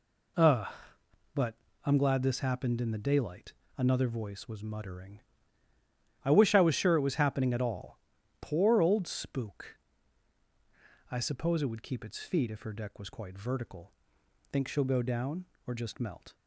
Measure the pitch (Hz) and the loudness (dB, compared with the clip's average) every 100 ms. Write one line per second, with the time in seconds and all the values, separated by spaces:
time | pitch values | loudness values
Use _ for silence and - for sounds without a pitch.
0 | _ _ _ - 165 123 98 - - _ | _ _ _ 4 6 6 -2 -12 -20 _
1 | _ _ _ 147 120 - _ _ - 143 | _ _ _ -2 -2 -4 _ _ 2 2
2 | 139 135 131 127 135 127 123 120 117 110 | 4 2 0 -2 -2 -2 -2 -2 -2 -2
3 | 123 143 98 87 - _ _ - 127 127 | 0 0 0 -8 -18 _ _ 0 2 2
4 | 127 117 104 98 - 107 107 107 101 90 | 0 -2 -6 -10 -10 -8 -6 -8 -8 -12
5 | 95 101 _ _ _ _ _ _ _ _ | -14 -18 _ _ _ _ _ _ _ _
6 | _ _ 135 160 214 202 170 - 180 165 | _ _ 6 6 8 6 6 4 2 2
7 | 139 - 147 135 131 120 123 95 - - | 2 0 0 2 0 0 -2 -4 -12 -20
8 | _ _ _ _ - 156 202 233 170 214 | _ _ _ _ -4 2 4 4 4 2
9 | 175 - - 139 107 - - - _ _ | 0 -8 -6 -6 -6 -10 -20 -20 _ _
10 | _ _ _ _ _ _ _ _ - - | _ _ _ _ _ _ _ _ -20 -20
11 | _ 123 - 135 170 170 139 113 - 120 | _ -4 -4 -2 0 0 0 -4 -6 -6
12 | 113 - - 180 117 104 113 107 104 - | -6 -12 -2 0 0 -4 -8 -8 -8 -8
13 | 101 - 95 95 107 131 117 87 85 _ | -12 -10 -10 -8 -4 -4 -6 -12 -16 _
14 | _ _ _ _ _ 139 127 - 135 127 | _ _ _ _ _ -2 0 0 2 2
15 | 120 120 131 170 180 _ - 117 117 - | 0 -2 -2 -6 -10 _ -8 -6 -6 -4
16 | 113 82 - _ | -6 -6 -18 _